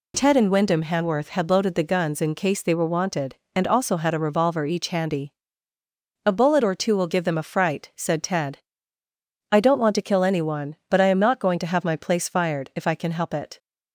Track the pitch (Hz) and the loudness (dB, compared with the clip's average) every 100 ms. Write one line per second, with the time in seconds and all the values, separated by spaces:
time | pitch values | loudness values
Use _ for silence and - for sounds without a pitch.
0 | _ - 285 277 202 196 202 165 160 170 | _ 0 4 4 4 2 2 0 0 -2
1 | 170 151 151 - 165 185 190 170 156 180 | -2 -4 -4 -6 0 0 2 -2 -2 -2
2 | 156 147 156 156 196 196 - 170 165 170 | -2 -2 -4 -2 -2 -2 -2 0 0 -2
3 | 190 156 135 - _ 185 185 233 - 175 | -2 -4 -6 -10 _ -4 0 0 0 -2
4 | 160 160 156 156 170 165 147 170 - 175 | 0 -2 -2 0 0 0 -4 -4 -4 -4
5 | 160 147 139 _ _ _ _ _ _ _ | -4 -4 -8 _ _ _ _ _ _ _
6 | _ _ 208 190 262 302 220 185 - 202 | _ _ -2 2 4 4 2 0 0 0
7 | 175 190 175 160 156 196 180 143 - - | 2 0 0 -2 -2 0 0 -2 -10 -10
8 | - 160 - 175 143 139 _ _ _ _ | -4 -2 -2 -4 -4 -8 _ _ _ _
9 | _ _ _ _ _ 208 247 277 220 202 | _ _ _ _ _ 4 4 4 2 0
10 | - 196 185 185 156 147 143 156 _ 185 | 0 0 2 0 -2 -4 -8 -12 _ 2
11 | 190 190 214 262 190 175 170 180 175 160 | 4 4 2 2 0 -2 -2 -2 -2 -4
12 | - 175 - 185 170 143 131 - 170 156 | -2 -2 -2 -2 -2 -4 -6 -4 -4 -2
13 | 170 165 170 151 - - _ _ _ | -4 -4 -4 -6 -8 -18 _ _ _